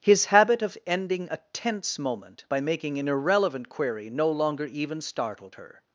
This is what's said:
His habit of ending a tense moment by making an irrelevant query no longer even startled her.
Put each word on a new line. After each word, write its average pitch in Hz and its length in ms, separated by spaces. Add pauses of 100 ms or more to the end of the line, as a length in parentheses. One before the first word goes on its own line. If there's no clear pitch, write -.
His 202 220
habit 214 380
of 202 240
ending 185 400
a - 120 (120)
tense - 460
moment 110 500
by 135 120
making 147 400
an 143 80
irrelevant 143 600
query 113 420
no 151 200
longer 151 360
even 147 340
startled 107 560
her. - 280 (120)